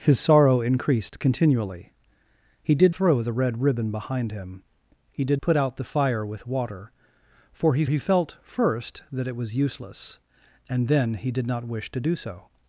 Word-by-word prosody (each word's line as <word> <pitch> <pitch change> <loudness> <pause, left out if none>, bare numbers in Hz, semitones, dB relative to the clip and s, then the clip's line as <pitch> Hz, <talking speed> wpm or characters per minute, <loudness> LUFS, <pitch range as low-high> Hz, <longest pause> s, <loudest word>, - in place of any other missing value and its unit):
His 145 -6 +5
sorrow 145 -5 +7
increased 125 -1 0
continually. 120 - +1 0.7
He 150 - +3
did 170 +3 +5
throw 170 -8 +2
the 120 - -3
red 125 -1 -1
ribbon 120 -5 +1
behind 110 +2 -4
him, 95 -2 -11 0.5
he 140 - -3
did 140 +1 +1
put 165 +3 +1
out 135 -3 0
the 135 - -5
fire 130 -5 0
with 105 +2 -10
water; 115 -6 -5 0.6
for 160 -3 +2
he 155 +4 +1
he 150 +2 +1
felt, 180 0 0
first, 200 - -2
that 130 -1 -4
it 125 - -6
was 120 -1 -6
useless, 140 -2 -4 0.5
and 125 -1 -1
then 130 -7 +2
he 130 +4 -5
did 125 0 -2
not 120 -1 -3
wish 115 -2 -7
to 130 - -4
do 165 +7 0
so. 100 - -12
130 Hz, 180 wpm, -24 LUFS, 115-145 Hz, 0.7 s, sorrow